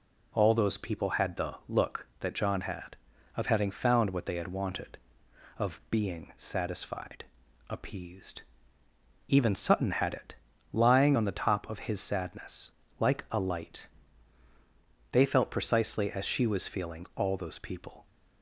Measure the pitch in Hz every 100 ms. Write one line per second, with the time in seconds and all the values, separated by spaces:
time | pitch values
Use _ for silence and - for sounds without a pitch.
0 | _ _ _ - 110 113 101 - - 107
1 | 98 - 92 90 78 - - 113 92 -
2 | - _ 92 87 101 98 90 85 - -
3 | _ _ _ - - 110 101 - 120 120
4 | 104 92 90 87 85 95 95 - - -
5 | _ _ _ - - - 101 - _ 113
6 | 104 85 82 - - 95 87 90 - -
7 | - - - _ _ _ - 110 - 98
8 | 87 95 - - - - - _ _ _
9 | _ _ - 139 120 98 - 202 107 -
10 | 90 - - - _ _ _ 113 117 127
11 | 143 139 104 - - 104 - 107 - 104
12 | - 101 90 95 - - - _ _ -
13 | 117 139 - 110 95 85 82 - - -
14 | - _ - _ - - _ _ _ _
15 | - 120 135 131 113 - - 113 110 -
16 | 101 98 - - 117 98 - 98 85 82
17 | 87 - 98 95 82 - - 90 - -
18 | _ _ _ _